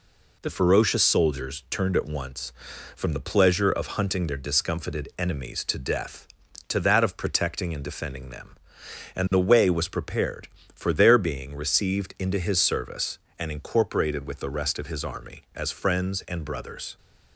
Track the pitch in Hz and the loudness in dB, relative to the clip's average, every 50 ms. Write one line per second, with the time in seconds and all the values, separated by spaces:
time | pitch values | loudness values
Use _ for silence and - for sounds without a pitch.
0 | _ _ _ _ _ _ _ _ - 95 - - 95 87 95 104 113 - - 110 | _ _ _ _ _ _ _ _ -8 -8 0 2 6 8 8 8 6 4 2 2
1 | - - - 92 82 78 69 67 65 65 67 - _ _ - - 95 95 92 - | 2 4 4 4 4 4 2 -2 -6 -8 -8 -12 _ _ -4 -2 0 2 2 0
2 | - 73 76 73 65 65 67 - - - - - - - - - - - - - | 0 0 -6 -6 -6 -6 -8 -10 -12 -12 -14 -16 -18 -16 -16 -16 -16 -18 -8 -4
3 | - 85 76 69 - - - 104 95 95 90 95 101 98 - - 85 - - - | -2 -2 -2 -2 -6 2 6 6 8 8 6 6 2 2 2 0 -4 -4 -2 -2
4 | 101 98 - 92 87 76 71 67 67 71 69 - - - 82 82 - - - 76 | -2 0 0 0 0 0 -2 -4 -4 -2 -2 -2 0 0 -4 -2 -4 -4 -4 -4
5 | 73 - _ - 90 87 78 69 64 57 52 - - - - - 65 - 76 62 | -6 -6 _ -4 -2 -2 -2 -2 -4 -8 -8 -8 -6 -6 -6 -4 -2 -2 -2 -2
6 | 55 - - - - _ - _ _ _ - - - _ - 101 85 98 104 113 | -2 -8 -12 -16 -20 _ -20 _ _ _ -20 -20 -10 _ -2 0 4 4 4 4
7 | 113 101 - - - 80 - - 87 85 - - 90 85 82 73 71 73 - - | 4 2 -2 -4 -6 -2 -2 0 -2 -2 -2 -4 -4 -4 -4 -4 -6 -8 -8 -6
8 | 78 71 65 65 65 64 58 - - - - - _ - - - - - - - | -8 -8 -8 -10 -10 -12 -14 -14 -16 -18 -20 -20 _ -20 -20 -20 -18 -16 -16 -16
9 | - - - - 92 92 95 95 92 95 120 117 107 92 87 82 80 - - 87 | -16 -10 -4 -2 0 4 4 4 6 8 8 8 8 6 4 2 0 -2 -4 -4
10 | 78 - - - 95 67 50 50 - - - - - - _ - - 90 80 80 | -4 -2 -2 -2 -2 -2 -4 -10 -16 -20 -20 -20 -20 -20 _ -4 -2 -2 4 6
11 | 101 113 120 117 90 80 71 67 67 69 73 71 73 - - - 104 92 95 101 | 8 8 8 6 4 0 -4 -4 -8 -8 -8 -6 -4 -2 0 0 0 0 0 -2
12 | 98 - - - 95 95 92 95 85 104 95 90 - - - 65 58 - 50 - | -2 -6 -6 -4 -2 -2 0 0 0 0 0 0 2 0 0 -2 -4 -6 -6 -6
13 | - - - _ _ _ _ - 82 80 76 73 - - - 117 110 - - 98 | -6 -6 -6 _ _ _ _ -6 -4 -4 -4 -6 -8 0 0 0 0 2 0 0
14 | 82 78 73 71 69 69 67 - 73 69 69 76 73 - - - 73 76 80 71 | 0 0 -2 -4 -6 -6 -8 -6 -6 -4 -4 -4 -4 -4 -4 -6 -6 -6 -6 -6
15 | 71 71 60 58 - - - - _ _ _ - 76 - - - - 98 90 90 | -6 -6 -8 -10 -12 -14 -18 -18 _ _ _ -8 -6 -6 -8 -2 0 0 0 2
16 | 92 92 92 - - - 90 85 76 73 69 - - - - - - - - _ | 0 -2 -4 -6 -6 -6 -6 -6 -4 -6 -6 -8 -8 -10 -12 -12 -14 -14 -16 _
17 | _ _ _ _ _ _ _ | _ _ _ _ _ _ _